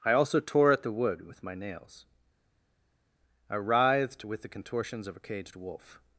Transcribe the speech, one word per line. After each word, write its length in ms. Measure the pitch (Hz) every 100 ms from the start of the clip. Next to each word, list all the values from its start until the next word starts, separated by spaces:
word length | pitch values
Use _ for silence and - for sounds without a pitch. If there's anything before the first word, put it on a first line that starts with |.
I 100 | 113
also 260 | 123 147 156
tore 320 | - 147 143
at 100 | 135
the 100 | 123
wood 360 | 107 120 85 -
with 160 | -
my 100 | 95
nails; 540 | 92 101 85 - - - _ _ _ _ _ _ _ _ _ _ _ _ _ _
I 80 | 104
writhed 680 | 101 117 127 139 135 -
with 180 | 104 107
the 60 | -
contortions 580 | 104 - 120 107 113 98
of 100 | 82
a 40 |
caged 360 | - 104 90 92
wolf. 460 | 92 82 - - _